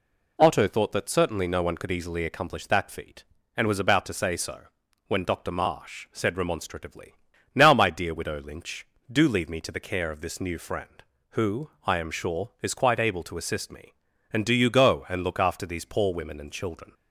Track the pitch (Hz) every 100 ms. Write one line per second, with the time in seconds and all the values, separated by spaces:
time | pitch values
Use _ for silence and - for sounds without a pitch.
0 | _ _ _ - 160 147 101 113 104 101
1 | - - 160 104 90 90 87 85 87 90
2 | 82 85 80 - 82 82 - 101 - -
3 | - - _ _ _ - 110 98 98 98
4 | - 95 95 87 - 67 - _ _ _
5 | _ 98 87 92 - 90 92 80 - -
6 | - - 107 87 87 82 - - - -
7 | - _ _ _ _ 123 151 127 95 80
8 | 87 80 78 73 71 78 - - - _
9 | - 120 160 101 82 80 - 85 - 95
10 | 82 76 80 - 92 82 - 82 - -
11 | _ _ _ - 110 110 156 _ - 90
12 | 80 - 92 82 104 _ 104 - 127 113
13 | 113 90 - 85 - 104 - 76 - _
14 | _ _ _ 110 104 123 123 127 131 76
15 | - 90 90 92 92 - 90 85 - 117
16 | 101 85 76 73 73 - 92 82 - _
17 | _